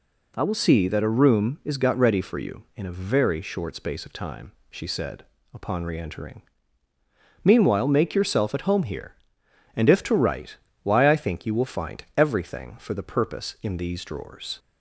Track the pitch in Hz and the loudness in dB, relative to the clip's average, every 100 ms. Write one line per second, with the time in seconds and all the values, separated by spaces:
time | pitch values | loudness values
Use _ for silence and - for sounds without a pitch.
0 | _ _ _ - 160 214 - 120 90 104 | _ _ _ -6 -4 0 4 4 4 0
1 | 107 117 143 110 107 151 - 139 127 120 | 0 4 6 6 2 -4 -8 -2 0 4
2 | 120 101 - 78 50 - _ - 95 87 | 4 2 -2 -8 -8 -12 _ -10 -10 -8
3 | 92 135 117 80 - - 82 - 82 71 | -2 2 2 -2 -6 -8 -8 -8 -8 -8
4 | - - 87 57 - _ _ - - - | -12 -10 -10 -10 -14 _ _ -12 -8 -6
5 | 73 - - _ _ - - 90 85 82 | -8 -10 -20 _ _ -14 -6 -6 -4 -6
6 | 82 - 76 - _ _ _ _ _ _ | -8 -10 -12 -14 _ _ _ _ _ _
7 | _ _ _ _ 180 233 156 101 131 143 | _ _ _ _ 4 6 6 2 2 2
8 | 156 196 202 117 104 139 - 202 123 78 | 2 0 0 0 0 -2 0 0 0 -6
9 | - _ _ _ _ _ _ - 113 190 | -10 _ _ _ _ _ _ 2 4 4
10 | - 214 110 65 - - _ _ 98 107 | 4 2 2 0 -10 -20 _ _ 0 4
11 | 139 156 - 85 110 107 127 - 82 - | 6 4 0 -4 -4 -2 -2 -4 -8 -10
12 | - - 151 110 80 64 64 113 - 98 | -4 2 2 2 -4 -10 -12 -16 -8 -8
13 | - - 113 - - - 107 87 87 90 | -4 -4 -2 -6 -12 -8 -6 -4 -4 -6
14 | - 76 - - - - _ _ | -8 -12 -12 -16 -14 -14 _ _